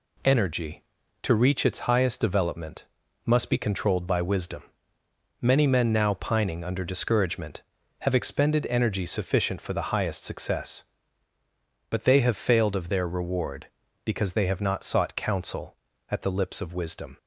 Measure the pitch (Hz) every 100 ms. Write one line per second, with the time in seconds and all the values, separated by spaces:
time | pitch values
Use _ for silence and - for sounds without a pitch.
0 | _ _ 135 135 95 78 78 80 _ _
1 | _ _ - 110 127 139 123 - - 123
2 | 127 - 104 98 87 80 80 - - _
3 | _ _ - 120 - - - 98 104 92
4 | 87 90 90 98 85 76 - _ _ _
5 | _ _ _ _ 120 139 143 127 117 110
6 | 107 101 - 110 101 85 85 92 90 92
7 | - 110 92 - 78 - _ _ _ _
8 | - 123 - - 147 151 - 123 120 95
9 | 87 - - 120 - 92 - 90 85 107
10 | 90 - - - - 82 - - - _
11 | _ _ _ _ _ _ _ _ _ 113
12 | - 139 123 107 - 117 107 98 87 95
13 | 87 90 87 90 78 69 - _ _ _
14 | - 104 98 110 92 92 101 98 - 104
15 | 87 - - 98 - 78 76 _ _ _
16 | _ 101 98 92 92 - 87 87 82 -
17 | 71 64